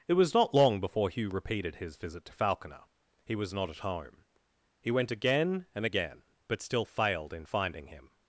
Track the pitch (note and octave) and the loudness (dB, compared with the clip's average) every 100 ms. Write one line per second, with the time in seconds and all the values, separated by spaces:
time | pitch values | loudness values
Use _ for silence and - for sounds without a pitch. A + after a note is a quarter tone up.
0 | - F3 E3+ A#3 A#3 C#3 C#3 G2+ F#2 A2 | 2 4 6 6 6 8 6 4 -2 0
1 | G2 - G#2 F#2 - G#2+ F2 - F2 D#2+ | 0 0 -2 -4 -4 -4 -4 -6 -10 -8
2 | F2 E2 - - G#2 F#2 D#2+ C#2+ - _ | -10 -10 -16 -2 0 0 -6 -18 -20 _
3 | _ _ - G#2+ G2 G2 F#2 D#2+ G2 E2+ | _ _ -8 -6 -4 -4 -4 -4 -6 -6
4 | C#2 - _ _ _ _ _ _ A#2 B2 | -8 -20 _ _ _ _ _ _ -2 0
5 | B2 A2+ B2+ C#3 E3+ F#3 F3+ G#2 A2 F#2+ | 0 0 2 2 2 -2 -6 -4 -2 0
6 | E2+ - _ _ - A2 - B2 G#2+ - | -2 -8 _ _ -8 -8 -2 -4 -2 0
7 | G#2+ F2 D2+ E2 D#2+ G#2 F#2 D#2 D2 D2+ | 0 0 -4 -12 -4 -2 -2 -6 -14 -20
8 | - _ | -20 _